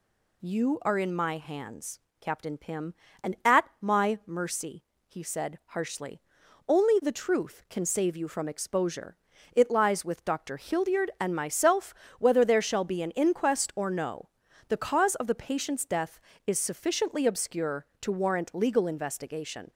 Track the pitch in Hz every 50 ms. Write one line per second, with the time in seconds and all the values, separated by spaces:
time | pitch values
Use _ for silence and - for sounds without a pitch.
0 | _ _ _ _ _ _ _ _ - 175 196 220 233 262 294 - - 208 208 196
1 | 190 185 180 175 170 165 160 160 151 156 151 143 127 107 113 76 - - - _
2 | _ _ _ _ - 165 156 - - 156 151 147 - - 160 156 156 165 - _
3 | _ _ _ - - 190 190 _ _ 233 247 285 320 - _ _ - 202 208 202
4 | 202 208 220 214 _ - 170 175 175 170 - - - 156 - - _ _ _ _
5 | _ _ _ 180 170 - - 165 151 151 151 - _ _ - 175 160 - - -
6 | 143 135 - - _ _ _ _ _ _ - _ _ - 302 359 415 453 440 392
7 | 285 294 - - - - 262 254 160 139 - - _ _ - 196 180 180 - 208
8 | 190 180 160 165 165 156 - 170 156 151 147 - - - - 185 185 175 165 -
9 | - - - _ _ _ _ - - - _ 240 240 233 233 220 214 208 202 180
10 | - 175 170 - _ - 160 160 _ - 135 143 - - 311 349 381 370 370 392
11 | 381 - - _ 190 185 175 156 147 160 - - 294 320 381 392 - - - -
12 | - - - - - 247 247 254 240 214 226 220 208 - 226 202 185 175 185 175
13 | 165 165 - 254 294 339 349 - - 277 277 - - - _ 208 196 190 185 175
14 | 156 127 92 - - _ _ _ _ _ _ - _ _ 185 - - - 277 311
15 | 370 403 - - 247 220 220 - - - 269 269 - - 285 - - _ 180 165
16 | 160 160 - - _ - - _ _ - 190 - - - 180 - - 320 349 -
17 | 440 370 - 302 277 240 196 - - - - 170 165 151 143 143 - _ _ _
18 | - 220 196 185 190 190 185 180 170 - - 175 214 254 214 247 180 175 160 151
19 | 151 143 - - - 131 156 156 156 - - 120 90 - _